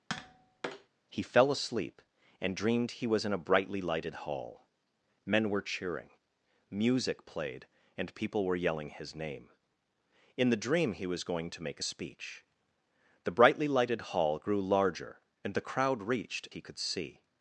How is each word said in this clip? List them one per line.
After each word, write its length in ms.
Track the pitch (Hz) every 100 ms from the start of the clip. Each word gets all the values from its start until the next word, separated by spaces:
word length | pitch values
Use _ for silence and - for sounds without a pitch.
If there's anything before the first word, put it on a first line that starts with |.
| _ - - - _ _ - - _ _ _
He 140 | -
fell 260 | - 123 135
asleep 520 | 135 - 117 64 _ _ _ _ _
and 160 | 95 90
dreamed 360 | 104 120 120
he 160 | - 120
was 180 | 107 104
in 80 |
a 40 | 98
brightly 440 | 82 95 95 98
lighted 320 | 90 82 82
hall. 520 | 73 - 69 58 53 _ _ _ _ _ _ -
Men 240 | 107 110
were 120 | 98
cheering. 500 | - - 92 73 57 _ _ _ _ _ _
Music 560 | 98 113 127 92 76 -
played 400 | 85 73 65 - _ _ -
and 160 | 90
people 320 | - 110 110 92
were 100 | 90
yelling 340 | 87 80 76
his 260 | - 73 80
name. 340 | 78 65 58 _ _ _ _ _ _ _ _ -
In 120 | 123
the 60 | 113
dream 380 | 110 170 147
he 120 | 87 92
was 180 | 87
going 260 | - 85 85
to 140 | -
make 160 | 78 -
a 40 |
speech. 640 | - - 78 60 - - _ _ _ _ _ _ _ _
The 60 | -
brightly 380 | 90 123 151 151
lighted 320 | 131 120 113
hall 360 | - 95 78 76
grew 240 | - 104
larger 600 | 95 98 95 76 67 - _ _
and 120 | 107
the 60 | 101
crowd 420 | - - 135 127
reached 460 | 95 123 - - -
he 120 | 90
could 180 | - -
see. 440 | - 98 69 - _ _